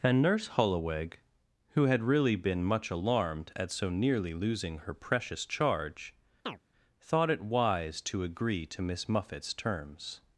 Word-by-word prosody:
And 125 0 +6
Nurse 205 +9 +4
Holloweg, 80 -5 0 0.5
who 150 -1 +3
had 130 -3 +5
really 130 -1 +4
been 90 -2 -1
much 110 +3 0
alarmed 85 -4 0
at 95 -1 -4
so 95 0 -2
nearly 100 -3 +1
losing 95 -3 -3
her 80 - -9
precious - - -2
charge, - - -1 0.8
thought 160 0 +2
it 155 - +1
wise 100 -9 +1
to 95 -3 -3
agree 90 0 -2
to 95 - -10
Miss 90 0 -3
Muffet's 95 -9 -2
terms. 75 +1 -6
95 Hz, 145 wpm, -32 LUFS, 85-120 Hz, 0.8 s, And